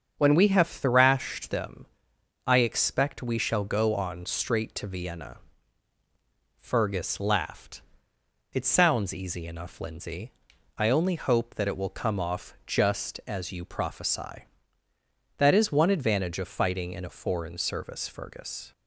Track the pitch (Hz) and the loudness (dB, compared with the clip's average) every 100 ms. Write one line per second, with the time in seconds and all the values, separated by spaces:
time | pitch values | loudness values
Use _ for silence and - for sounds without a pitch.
0 | _ _ 143 151 202 190 165 - 135 123 | _ _ 4 6 6 6 2 2 4 6
1 | 131 135 - - - 92 90 - - _ | 6 4 -2 -10 -6 -6 -6 -12 -20 _
2 | _ _ _ _ - 127 117 - - - | _ _ _ _ 2 2 2 0 -2 0
3 | 139 - 120 113 - 110 104 104 113 104 | -2 -2 -4 -2 0 -2 0 0 2 0
4 | 92 87 87 - - 113 110 - 104 92 | -2 -6 -6 -6 0 -2 -2 -8 -6 -6
5 | 87 85 65 - - _ _ _ _ _ | -6 -6 -10 -14 -20 _ _ _ _ _
6 | _ _ _ _ _ _ - 120 104 95 | _ _ _ _ _ _ -2 0 2 -2
7 | - - 101 101 80 - - - _ _ | -4 -4 0 0 0 -12 -18 -20 _ _
8 | _ _ _ _ _ 131 - - 175 123 | _ _ _ _ _ -4 0 2 4 2
9 | 98 92 92 87 82 82 87 - 82 80 | -2 -4 -6 -6 -8 -8 -10 -8 -10 -8
10 | 82 82 113 _ _ _ _ - 110 139 | -8 -8 -10 _ _ _ _ -2 2 2
11 | 180 170 - 120 117 - 98 80 95 - | 2 -2 2 2 2 -4 -2 -2 -4 -2
12 | 113 104 87 90 - - - - 202 202 | -2 0 -2 -4 -8 -20 -4 2 2 2
13 | - - - 101 90 87 87 - 85 - | -8 -12 -6 -6 -6 -8 -8 -4 -4 -4
14 | - - - - - _ _ _ _ _ | -4 -4 -6 -12 -20 _ _ _ _ _
15 | _ _ _ - 143 190 220 139 180 190 | _ _ _ 4 6 6 4 4 4 2
16 | 123 101 90 85 90 - 95 92 90 92 | 2 2 0 -4 -6 0 0 0 -4 -6
17 | 90 - 104 90 82 87 - 85 - - | -8 -6 -2 -2 -4 -6 -4 -4 -6 -8
18 | - - - - - - - _ | -10 -10 -12 -12 -12 -12 -14 _